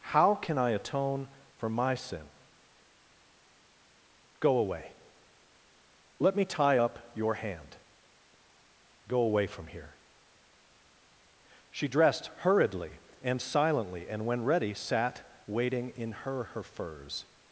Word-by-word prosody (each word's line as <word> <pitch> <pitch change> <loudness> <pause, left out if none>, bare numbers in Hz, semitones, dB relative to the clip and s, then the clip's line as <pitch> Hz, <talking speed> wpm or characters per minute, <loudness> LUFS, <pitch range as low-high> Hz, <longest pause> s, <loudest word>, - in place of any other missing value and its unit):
'How 175 +7 +6
can 165 -7 -3
I 125 -2 +3
atone 135 +5 -2 0.3
for 110 - -4
my 125 +4 +1
sin?' 80 -11 -9 2.1
'Go - - +5
away.' - - -2 1.2
'Let 190 - +5
me 200 -1 +3
tie 140 -7 +4
up 120 -1 +1
your 110 0 0
hand.' 100 -9 -8 1.3
'Go 125 -1 +1
away 105 -3 +3
from - - -12
here.' - - -15 1.7
She 145 - -3
dressed 155 +5 +4
hurriedly 95 - +2 0.2
and 125 -1 -1
silently, 130 - +1
and 110 +1 -5
when 120 0 0
ready 145 -7 +2
sat 120 +4 -1 0.2
waiting 125 +3 -1
in 115 -2 -7
her 135 +3 -5
her - - -8
furs. 70 -4 -9
120 Hz, 115 wpm, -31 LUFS, 110-135 Hz, 2.1 s, How